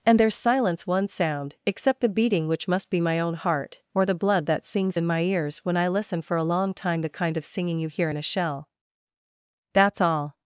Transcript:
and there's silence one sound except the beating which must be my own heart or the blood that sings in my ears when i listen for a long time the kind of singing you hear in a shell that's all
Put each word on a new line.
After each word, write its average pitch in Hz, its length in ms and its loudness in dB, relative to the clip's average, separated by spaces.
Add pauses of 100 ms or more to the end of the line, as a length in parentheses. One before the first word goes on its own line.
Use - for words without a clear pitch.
and 226 140 6
there's 220 160 4
silence 240 520 0
one 190 200 0
sound 147 580 -4
except 254 360 0
the 240 80 2
beating 196 380 0
which 160 200 -2
must 185 220 -2
be 180 100 0
my 165 200 0
own 170 160 -2
heart 156 460 -4 (120)
or 190 120 2
the 185 100 0
blood 185 320 0
that 156 180 0
sings 190 320 0
in 170 100 0
my 165 160 0
ears 170 440 -2
when 180 120 0
i 175 120 2
listen 185 340 -2
for 170 140 -2
a 160 80 0
long 185 280 0
time 170 280 -2
the 160 80 -2
kind 165 280 -4
of 151 80 -4
singing 175 360 -2
you 160 80 -2
hear 160 200 -2
in 147 80 -4
a 147 40 -4
shell 151 480 -4 (1040)
that's 196 260 4
all 156 360 0 (100)